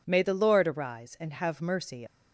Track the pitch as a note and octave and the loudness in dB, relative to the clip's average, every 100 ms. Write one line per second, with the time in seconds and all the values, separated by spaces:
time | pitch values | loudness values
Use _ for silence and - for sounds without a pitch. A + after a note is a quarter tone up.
0 | - F3+ F#3 F#3+ G#3+ G#3 E3 D3 C3 A#2 | 2 2 2 2 4 6 4 -2 -8 -10
1 | A#2+ - E3 C3+ E3+ D#3 E3+ F#3 - B2 | -16 -12 -12 -4 -4 -4 -4 -4 -6 -14
2 | A2+ _ _ | -16 _ _